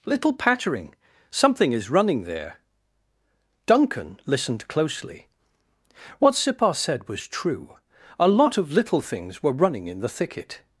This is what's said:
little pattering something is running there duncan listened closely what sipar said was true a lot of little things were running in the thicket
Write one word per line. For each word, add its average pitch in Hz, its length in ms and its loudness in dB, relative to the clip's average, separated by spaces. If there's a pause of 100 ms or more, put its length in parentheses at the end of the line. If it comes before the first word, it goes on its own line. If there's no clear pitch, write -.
little 285 280 0
pattering 208 600 -2 (340)
something 240 440 4
is 107 160 -2
running 165 340 2
there 82 360 -8 (1040)
duncan 220 600 2
listened 131 420 -4
closely - 600 -6 (920)
what 277 140 6
sipar 233 420 0
said - 320 -4
was 104 200 -10
true - 500 -6 (420)
a 175 80 6
lot 233 300 4
of 165 140 -2
little 175 300 2
things 90 420 -10
were 147 80 2
running 131 360 0
in 90 120 -8
the 117 100 -4
thicket - 520 -8 (200)